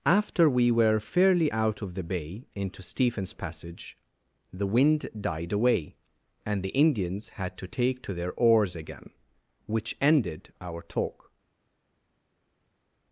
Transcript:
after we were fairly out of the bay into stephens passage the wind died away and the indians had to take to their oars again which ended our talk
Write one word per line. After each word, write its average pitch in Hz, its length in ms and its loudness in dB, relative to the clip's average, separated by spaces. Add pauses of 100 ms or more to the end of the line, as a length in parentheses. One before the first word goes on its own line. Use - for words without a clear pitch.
after 170 440 4
we 123 220 4
were 110 280 4
fairly 180 540 2
out 110 300 0
of 92 120 -6
the 90 100 -4
bay 87 420 -4 (100)
into 98 260 -4
stephens 117 520 -2
passage - 640 -10 (540)
the 92 140 -2
wind 143 440 2 (100)
died 85 320 -4
away 104 460 0 (480)
and 101 180 -2
the 95 60 -4
indians 104 600 0
had - 280 -6
to 92 100 -10
take 127 360 -2
to 98 100 -6
their 87 200 -4
oars 113 420 4
again 78 340 -10 (560)
which - 340 -4
ended 113 600 0
our 85 200 -6
talk - 500 -6 (1800)